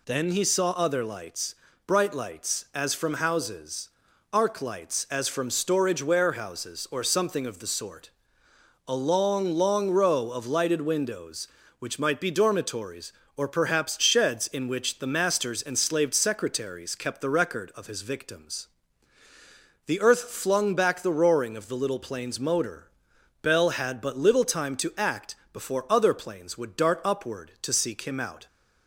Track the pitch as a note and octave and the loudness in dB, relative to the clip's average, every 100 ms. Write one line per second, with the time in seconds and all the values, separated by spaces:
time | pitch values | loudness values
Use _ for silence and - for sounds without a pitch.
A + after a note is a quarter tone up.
0 | - C3+ E3+ F#3 F#3 - F3+ F3 E3+ C3+ | -4 -2 0 0 2 2 0 2 0 0
1 | A2 G2 E2+ - - - _ _ - G3 | -4 -8 -10 -8 -8 -10 _ _ 2 2
2 | G3+ C#3+ G#2 D#2+ - - - C#3+ C#3+ - | 2 -2 -8 -8 -6 -6 -4 -4 -2 0
3 | D#3+ C#3 D#3+ E3 A2+ F2+ D2+ - - _ | -2 0 0 0 -2 -10 -10 -12 -12 _
4 | _ _ _ G#3 A3 A3 C3 G2 E2 - | _ _ _ 2 2 0 -6 -6 -6 -6
5 | - C#3 C3 - B2+ - - F#3 F#3 D#3+ | -2 -2 -2 -2 -2 -2 2 2 2 0
6 | C#3 F3 F3+ A#2+ G#2 F2 F#2 E2 - C3 | 2 2 2 0 -10 -10 -12 -10 -8 -4
7 | A2+ F#3 F3 D3 B2+ G2+ G#2+ - G#2 D#2+ | 0 0 0 -4 -6 -8 -6 -6 -6 -12
8 | - _ _ _ _ _ _ _ - C3 | -20 _ _ _ _ _ _ _ -6 -2
9 | C3+ F3+ G3 G3+ F#3+ E3 F#3+ G3+ G3 F#3 | 2 4 4 2 0 2 2 2 2 4
10 | F#3+ D3 A#2 B2 A#2 D#3 E3+ E3 D3 D#3+ | 4 4 0 -6 -2 0 2 0 0 -2
11 | B2+ G2 E2 E2 - _ - _ A#2+ - | -2 -6 -12 -12 -14 _ -20 _ -10 -2
12 | D3 D3 F#3 D#3 G#3+ G3 - A#2 G2+ E2+ | -2 0 -2 2 4 4 -2 -6 -8 -12
13 | - _ _ - C#3 E3 D3+ D#3+ D3+ - | -16 _ _ -6 -2 0 2 0 0 2
14 | - A#3 F#3 A2+ - C#3 B2+ B2+ - - | 4 6 4 0 -6 -4 -2 -2 -4 -4
15 | C3 D#3 F3+ - B2 A2+ D3+ B2+ - D#3 | -2 0 2 0 -2 -4 -4 -2 0 2
16 | D3 - G#3+ G#3+ D3+ - G#2 F2 E2+ - | 2 2 0 0 -4 -4 -8 -12 -10 -6
17 | C#3+ - C#3 D#3 F3 A#2 F#2 - G#2 G2+ | -6 -4 0 0 0 -2 -10 -14 -12 -10
18 | G#2 C#3 - E2+ D#2 - - _ _ _ | -8 -8 -10 -18 -12 -12 -12 _ _ _
19 | _ _ - - - - _ _ - F3+ | _ _ -20 -20 -20 -20 _ _ -4 4
20 | A3 A#3+ - - F#3+ G3 G#3 F#3+ F3+ F3+ | 6 6 2 -4 2 4 4 4 2 2
21 | F#3 D#3 E3+ D#3+ A#2+ A2 G2 B2+ C3+ C3 | 0 6 6 6 2 -6 -8 -4 -2 -2
22 | - C3 B2 A#2 C#3+ E3+ A#2 D#2+ - _ | -6 -6 -6 -4 0 0 0 -6 -20 _
23 | _ _ _ _ D3+ D#3+ E3+ C#3 B2+ B2+ | _ _ _ _ 2 4 4 2 -4 -4
24 | C#3 B2+ E3+ B3+ A#3 E3+ C#3+ C3+ E3 - | -6 4 6 6 2 0 -4 -4 -6 -2
25 | G3+ A2 - - _ B2+ - C3 - A#3 | -2 -2 -10 -20 _ -14 -4 -4 2 4
26 | G#3 - - G2 F2 - A#2 - D#3+ E3+ | 6 2 -6 -14 -14 -10 -10 2 2 2
27 | G3 G3+ B2 G2+ D#2 _ - B2+ B2 G#2+ | 0 -2 -4 -10 -12 _ -2 0 -2 -6
28 | - C3+ A2+ D#2+ - _ _ _ | -8 -6 -6 -10 -20 _ _ _